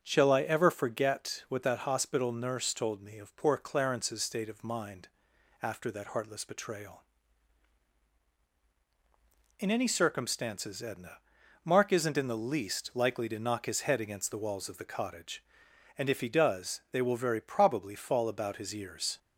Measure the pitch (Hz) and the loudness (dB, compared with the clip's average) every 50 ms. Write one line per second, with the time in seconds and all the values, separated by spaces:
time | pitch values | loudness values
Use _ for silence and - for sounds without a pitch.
0 | _ - - 156 139 139 135 135 135 - 160 156 180 170 - - 147 123 110 - | _ 2 6 6 8 8 8 6 4 2 4 6 6 6 6 4 -2 -2 0 2
1 | 139 135 139 - - - - - - _ 131 127 - 135 120 107 - 143 131 127 | 2 2 2 -2 -6 -10 -10 -10 -6 _ -4 0 2 0 0 0 0 0 0 0
2 | - - - 135 127 120 117 117 123 127 127 120 - - - - 120 110 107 98 | 0 0 0 0 0 0 -2 -2 -4 -4 -4 -2 -2 -4 -2 -2 -2 -2 -2 -4
3 | 98 104 107 107 104 - _ - - 156 135 127 _ - - 147 135 131 127 117 | -10 -16 -16 -16 -18 -18 _ 2 2 2 2 2 _ -2 0 0 2 2 0 -2
4 | - - 117 107 - - - 117 110 107 104 - - 113 117 117 107 101 98 95 | -4 -6 -4 -4 -6 -4 -2 -4 -4 -6 -8 -10 -8 -6 -6 -6 -6 -8 -12 -16
5 | 87 - _ _ _ _ _ _ _ _ _ _ - 117 110 - - 123 101 101 | -18 -20 _ _ _ _ _ _ _ _ _ _ -6 -6 -4 -4 -6 -6 -6 -6
6 | 101 - - 120 107 110 107 - - - 104 - - - 110 101 104 95 92 - | -10 -4 -4 -4 -4 -4 -10 -12 -10 -10 -10 -10 -8 -8 -10 -10 -12 -14 -16 -20
7 | _ _ _ _ _ _ _ _ _ _ _ _ _ _ _ _ _ _ _ _ | _ _ _ _ _ _ _ _ _ _ _ _ _ _ _ _ _ _ _ _
8 | _ _ _ _ _ _ _ _ _ _ _ _ _ _ _ _ _ _ _ _ | _ _ _ _ _ _ _ _ _ _ _ _ _ _ _ _ _ _ _ _
9 | _ _ _ _ _ _ _ _ _ _ _ - 214 190 220 240 254 220 - - | _ _ _ _ _ _ _ _ _ _ _ -4 0 0 2 2 2 0 4 4
10 | 180 151 - 143 123 - - - 127 113 101 - - 110 95 95 113 113 101 90 | 4 4 4 0 -2 -2 -4 -4 -4 -6 -6 -6 -8 -10 -8 -8 -8 -10 -10 -10
11 | 90 85 - - _ _ _ _ _ - - _ _ 160 170 196 202 202 196 175 | -14 -18 -18 -20 _ _ _ _ _ -20 -20 _ _ 6 6 6 6 6 4 2
12 | 156 160 135 147 135 127 113 110 110 123 151 156 107 90 - - - - _ 123 | 4 2 2 2 0 0 -2 -2 -2 -2 -2 -2 -2 -2 -6 -6 -8 -6 _ 2
13 | 120 127 123 - 117 110 110 107 110 120 120 113 - 123 110 - - - 139 110 | 2 2 4 0 -2 -2 -2 -2 0 0 0 0 -2 -4 -4 -2 0 0 0 0
14 | 110 101 104 98 - - - 107 107 107 101 95 - - 95 - 90 - - - | 0 -4 -6 -6 -6 -6 -6 -4 -4 -4 -4 -4 -6 -10 -10 -12 -12 -8 -4 -4
15 | 107 92 82 82 - - - - _ _ _ - - _ _ _ _ - - - | -4 -4 -6 -12 -12 -12 -14 -14 _ _ _ -20 -20 _ _ _ _ -18 -6 -4
16 | 135 135 131 - 120 117 113 160 160 131 98 92 92 - - - _ _ - 131 | 0 0 0 0 -2 0 4 4 4 4 2 -2 -6 -8 -10 -10 _ _ -2 0
17 | 127 123 123 117 131 123 117 110 - - - - 202 185 135 101 90 98 104 - | 2 2 0 0 0 0 0 -2 -4 -4 4 6 6 6 6 0 -6 -8 -14 -14
18 | - - 143 123 117 113 104 107 107 101 98 - 107 92 104 107 98 90 82 80 | -2 0 0 2 2 0 -2 -4 -6 -6 -4 -6 -8 -8 -6 -8 -8 -10 -8 -6
19 | - - - - _ _ _ | -6 -6 -6 -8 _ _ _